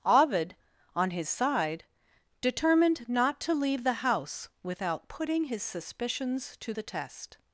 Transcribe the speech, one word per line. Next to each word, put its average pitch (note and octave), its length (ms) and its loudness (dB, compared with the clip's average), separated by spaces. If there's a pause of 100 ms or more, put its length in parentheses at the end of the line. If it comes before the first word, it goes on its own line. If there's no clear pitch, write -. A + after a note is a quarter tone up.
Ovid, G#3+ 520 4 (400)
on F3+ 160 2
his E3+ 180 -4
side, F3 560 0 (560)
determined D#4+ 640 4
not B3 340 0
to E4 140 0
leave C#4 300 0
the A#3+ 160 0
house G#3+ 480 -2 (140)
without F3+ 460 -4
putting D#4+ 380 -2
his B3 200 -4
suspicions B3+ 960 -6
to - 140 -8
the G#3+ 140 -6
test. - 540 -10 (160)